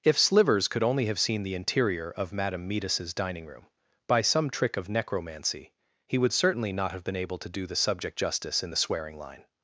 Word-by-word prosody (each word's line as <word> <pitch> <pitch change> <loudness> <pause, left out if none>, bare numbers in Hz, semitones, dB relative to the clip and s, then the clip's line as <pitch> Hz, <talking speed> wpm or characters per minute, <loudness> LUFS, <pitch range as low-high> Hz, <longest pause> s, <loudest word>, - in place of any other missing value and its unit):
If 155 -2 +5
Slivers 195 - +6
could 115 - -3
only 125 +3 +2
have 105 -4 -2
seen 110 -3 +1
the 95 0 -5
interior 90 -2 0
of 95 +2 -6
Madame 95 -3 -4
Midas's 95 -4 -2
dining 90 -4 -5
room, 75 - -18 0.4
by 120 -2 +4
some 150 +7 +3
trick 125 -2 -1
of 95 0 -6
necromancy, 85 -8 -3 0.3
he 130 - 0
would 125 -1 +3
certainly 150 - +2
not 95 -1 -3
have 95 -1 -9
been 95 +1 -5
able 90 0 -4
to - - -11
do 95 +1 -6
the - - -9
subject - - 0
justice - - -1
in - - -8
the - - -7
swearing 75 -1 -1
line. 75 - -14
100 Hz, 210 wpm, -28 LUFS, 90-115 Hz, 0.4 s, Slivers